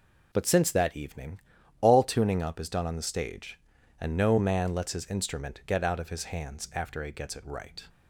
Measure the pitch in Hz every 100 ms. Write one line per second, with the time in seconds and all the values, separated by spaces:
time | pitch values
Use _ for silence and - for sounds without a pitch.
0 | _ _ _ 101 - 180 165 95 85 76
1 | 71 - 69 92 _ _ _ _ 110 123
2 | 127 - 104 92 82 80 80 90 85 82
3 | - 90 64 50 - - _ _ _ _
4 | 80 80 104 110 98 92 90 87 87 87
5 | - 101 - 76 69 - - 95 87 85
6 | 80 85 - 85 73 73 - 87 80 80
7 | 73 71 73 69 69 67 50 - - _